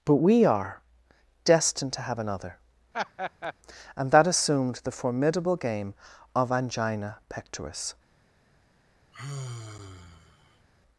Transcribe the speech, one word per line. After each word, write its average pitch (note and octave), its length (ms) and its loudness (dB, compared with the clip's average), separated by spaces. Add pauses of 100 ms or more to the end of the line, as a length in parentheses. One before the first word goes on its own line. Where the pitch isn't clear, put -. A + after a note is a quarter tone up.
But D3 120 6
we G3+ 300 6
are G2+ 360 0 (600)
destined D#3+ 500 2
to - 80 -10
have A#2+ 180 -6
another, G2 400 -6 (1400)
and C3+ 160 -2
that D#3 160 8
assumed C#3 560 0
the B2+ 80 -4
formidable D#3+ 640 0
game G#2 380 -6 (420)
of B2+ 160 2
angina A2 680 -4 (100)
pectoris. - 640 -12 (3000)